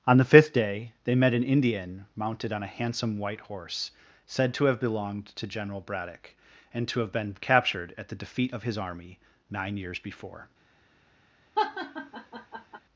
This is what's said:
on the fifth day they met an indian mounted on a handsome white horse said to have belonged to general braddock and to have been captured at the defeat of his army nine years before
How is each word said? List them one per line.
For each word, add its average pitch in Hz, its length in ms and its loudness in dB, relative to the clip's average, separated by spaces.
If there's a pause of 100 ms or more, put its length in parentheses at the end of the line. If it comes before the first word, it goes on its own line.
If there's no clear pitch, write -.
on 127 100 10
the 127 80 8
fifth 151 300 10
day 110 380 -2 (120)
they 120 100 0
met 127 200 4
an 120 100 2
indian 104 640 0 (100)
mounted 110 380 -6
on 101 100 -6
a 95 100 -12
handsome 117 440 -4
white 101 240 -6
horse - 500 -12 (340)
said 127 280 0
to 143 120 0
have 127 140 2
belonged 104 460 -4 (100)
to - 100 -8
general 101 360 -8
braddock 87 520 -10 (400)
and 123 140 -4
to - 120 -4
have 107 120 -4
been 104 300 -4
captured 110 560 2
at 107 100 -14
the 107 80 -10
defeat 123 400 -6
of 113 100 -10
his 113 140 -6
army 90 400 -10 (320)
nine 101 260 -8
years 90 240 -8
before 92 500 -16 (2500)